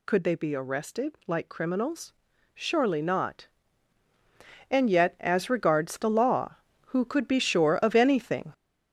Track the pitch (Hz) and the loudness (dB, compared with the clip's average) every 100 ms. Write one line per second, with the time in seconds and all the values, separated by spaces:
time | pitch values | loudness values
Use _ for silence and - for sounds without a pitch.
0 | - 208 175 165 156 139 131 135 - - | -2 -2 0 -2 -4 -6 -4 -6 -6 -8
1 | 294 _ - 165 - - 165 185 254 330 | -8 _ -6 -6 -6 -6 -4 -2 -4 -6
2 | - _ _ _ _ - - 339 240 151 | -16 _ _ _ _ -12 -2 0 0 0
3 | 160 185 117 - - _ _ _ _ _ | -2 -2 -2 -8 -20 _ _ _ _ _
4 | _ _ _ _ - - - 269 247 175 | _ _ _ _ -20 -20 -2 0 4 4
5 | 180 - - 180 - 247 175 156 160 - | 2 0 -2 -2 0 0 2 2 -2 -4
6 | 220 214 254 151 - - _ _ _ 254 | 0 2 2 0 -4 -12 _ _ _ -4
7 | 240 285 233 262 - 180 151 175 220 226 | -2 -4 -2 -2 0 2 2 2 2 4
8 | 254 269 - 127 156 - _ _ _ | 4 2 -2 -6 -6 -20 _ _ _